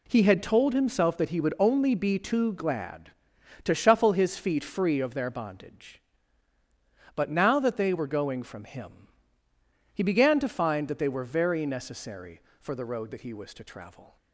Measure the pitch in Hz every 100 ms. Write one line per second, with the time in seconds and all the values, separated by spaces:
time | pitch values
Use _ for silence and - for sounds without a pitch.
0 | _ 240 202 190 - 220 277 254 262 -
1 | 170 165 160 170 151 - 202 277 269 214
2 | 202 196 - 233 233 185 160 120 90 80
3 | 80 _ _ _ - - - 170 220 220
4 | 220 185 185 - 202 151 - - 180 143
5 | 127 131 127 123 107 95 - - - -
6 | _ _ _ _ _ _ _ _ _ _
7 | - - 143 160 202 285 262 - 196 175
8 | 143 147 143 127 117 110 107 135 92 90
9 | 98 _ _ _ _ _ _ _ _ -
10 | 196 202 277 294 269 - 165 151 143 147
11 | 143 131 123 156 175 165 147 127 - 117
12 | 127 98 90 82 _ _ - 127 120 120
13 | 110 117 123 107 98 - - 98 87 -
14 | - _ _